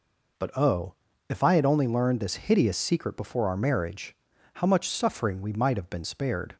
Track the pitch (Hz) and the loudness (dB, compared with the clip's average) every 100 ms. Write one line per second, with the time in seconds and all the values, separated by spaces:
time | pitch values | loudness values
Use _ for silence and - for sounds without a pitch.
0 | _ _ _ _ 92 131 143 90 87 _ | _ _ _ _ -6 2 2 2 -4 _
1 | _ _ _ - 147 180 135 151 131 120 | _ _ _ 0 4 4 4 2 2 2
2 | 123 123 101 - - 208 113 95 - 170 | 2 0 -2 -6 2 4 4 0 -2 -2
3 | - - 104 127 101 92 131 117 85 98 | -2 -8 -6 -2 0 0 0 0 -2 -6
4 | - _ _ _ _ - 180 185 - - | -14 _ _ _ _ -2 2 2 0 -2
5 | 226 - 110 92 101 104 131 107 87 87 | -2 0 -4 -2 -6 0 0 0 -4 -8
6 | 80 - 135 90 - | -8 -6 -4 -4 -6